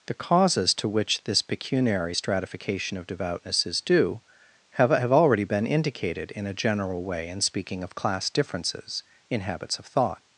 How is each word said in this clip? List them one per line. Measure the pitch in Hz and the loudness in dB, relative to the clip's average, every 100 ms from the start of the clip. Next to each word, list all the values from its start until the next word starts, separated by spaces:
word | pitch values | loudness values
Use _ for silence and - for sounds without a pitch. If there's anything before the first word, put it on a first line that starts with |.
| - | -8
The | |
causes | - - 175 190 - 92 | -8 2 4 6 4 2
to | - 110 | 0 0
which | 107 101 - | 0 0 -2
this | - 107 | 0 0
pecuniary | - 107 - 135 127 98 85 | 0 -6 -2 2 2 2 0
stratification | 87 - 95 92 90 - 95 - 95 | -4 0 0 -2 -6 -4 -4 -4 -6
of | 87 | -8
devoutness | 90 90 87 95 - 90 | -4 -4 -4 -2 -2 -2
is | - | -6
due | - 175 92 107 _ _ _ _ _ | 2 4 4 0 _ _ _ _ _
have | - 123 | 2 4
have | 143 123 | 4 4
already | 139 165 104 | 6 6 4
been | 98 104 117 | 2 0 0
indicated | 151 151 - 92 85 82 | 0 0 -2 -4 -4 -8
in | - 101 | -6 -6
a | |
general | 95 117 104 95 90 | -2 0 0 -2 -4
way | 92 87 82 | -4 -6 -6
in | 95 | -4
speaking | - 104 92 92 | -4 -4 -6 -8
of | 90 | -8
class | - 110 95 - | -4 -2 -2 -2
differences | - 143 87 87 - - - - _ _ | -2 -2 -4 -6 -8 -12 -14 -14 _ _
in | 117 | -4
habits | 98 85 - - | -4 -6 -6 -10
of | |
thought. | - - 117 - _ | -4 0 0 -4 _